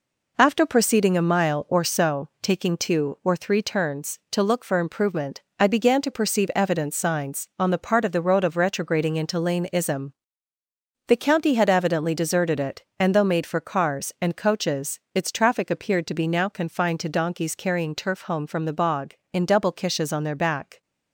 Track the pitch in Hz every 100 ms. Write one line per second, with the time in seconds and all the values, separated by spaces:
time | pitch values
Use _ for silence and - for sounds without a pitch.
0 | _ _ _ - 269 - 320 240 220 220
1 | 202 180 170 175 160 147 - 175 165 -
2 | 165 143 - _ - 185 185 170 - 160
3 | 143 - 185 175 - 208 - 202 160 143
4 | 147 - _ - 202 247 - 185 170 -
5 | 208 170 143 - _ - 202 220 240 262
6 | 277 247 214 - 196 - 196 170 147 -
7 | 175 156 139 143 - - 185 175 - 226
8 | 220 170 175 190 180 165 185 - 170 160
9 | 156 160 156 170 175 175 175 175 170 139
10 | 139 _ _ _ _ _ _ _ _ _
11 | - 240 - 320 302 233 202 185 175 165
12 | 160 160 165 175 170 143 139 - _ _
13 | 190 196 202 170 - 165 - 196 160 139
14 | - - 175 - 214 214 170 139 143 -
15 | _ 185 - - 226 247 185 170 - 185
16 | 160 160 160 170 190 - 165 - 175 165
17 | 160 165 170 175 160 - 190 175 160 151
18 | - 185 - 160 147 170 160 147 170 147
19 | 139 - _ 180 180 202 190 - 180 -
20 | 156 151 151 147 170 143 - - _ _
21 | _